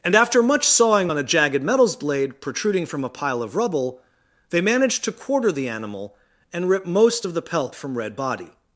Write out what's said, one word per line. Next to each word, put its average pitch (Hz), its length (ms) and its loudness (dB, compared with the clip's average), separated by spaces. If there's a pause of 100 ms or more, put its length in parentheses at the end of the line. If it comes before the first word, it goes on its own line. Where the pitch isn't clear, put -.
And 180 120 2
after 233 260 6
much 277 240 2
sawing 208 460 4
on 151 80 0
a 143 60 -2
jagged 143 380 2
metals 226 340 2
blade 139 440 -4
protruding 180 460 -2
from 143 180 -6
a 120 60 -6
pile 131 320 -4
of 113 140 -8
rubble, 156 440 -2 (500)
they 170 120 0
managed 247 420 0
to 220 80 -4
quarter 247 400 0
the 139 160 -4
animal 104 480 -10 (380)
and 180 160 -2
rip 190 160 0
most 214 400 2
of 180 100 -6
the 165 80 -2
pelt 151 320 -4
from 135 240 -8
red 107 180 -6
body. 123 360 -6 (240)